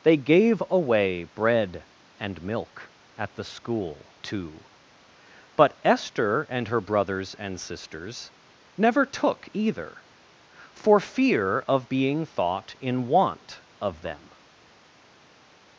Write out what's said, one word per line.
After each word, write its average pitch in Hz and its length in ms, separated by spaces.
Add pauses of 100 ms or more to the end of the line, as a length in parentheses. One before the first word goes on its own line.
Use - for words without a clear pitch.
They 160 140
gave 175 520
away 104 560
bread 104 600 (320)
and 98 240
milk 98 500 (260)
at 107 180
the 104 80
school, 95 800
too, 82 420 (880)
but - 280
Esther 147 600
and 120 240
her 117 120
brothers 95 540
and 98 260
sisters 85 720 (440)
never 233 300
took - 480
either, 196 500 (680)
for 208 280
fear 131 600
of 131 280
being 135 380
thought 95 560
in 127 260
want 139 540 (180)
of 87 220
them. 80 320 (1500)